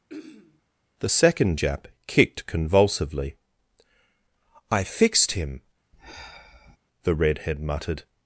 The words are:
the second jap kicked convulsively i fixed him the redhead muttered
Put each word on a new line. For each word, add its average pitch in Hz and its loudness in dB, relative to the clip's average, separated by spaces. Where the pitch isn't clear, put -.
the 113 -6
second 110 2
jap 71 -4
kicked - 2
convulsively 78 0
i 101 0
fixed - 2
him 71 -8
the 87 2
redhead 76 -2
muttered 76 -6